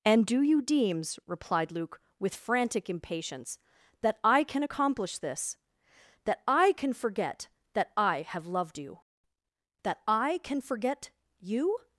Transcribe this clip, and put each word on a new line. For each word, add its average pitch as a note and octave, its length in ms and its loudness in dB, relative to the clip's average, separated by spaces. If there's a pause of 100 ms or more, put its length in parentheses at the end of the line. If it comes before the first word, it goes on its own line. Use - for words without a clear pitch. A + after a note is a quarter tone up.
"And G#3+ 220 6
do A#3+ 160 2
you D4 200 4
deems," G#3+ 640 0
replied E3 440 -2
Luke, E3 300 -6 (180)
with G3 160 -2
frantic A#3+ 540 0
impatience, E3 680 -8 (440)
"that A3 220 0
I C4 200 6
can C#4+ 200 -2
accomplish C#4 560 -2
this; - 400 -6 (680)
that - 220 -2
I E4+ 260 6
can C#4 200 -2
forget G3+ 540 -4 (260)
that G3+ 240 -2
I F#3 240 2
have D#3+ 260 -8
loved F3 300 -4
you; C#3+ 220 -12 (840)
that - 240 -4
I B3+ 360 2
can C#4 180 -4
forget B3+ 480 -4 (300)
you? C4+ 400 -2 (200)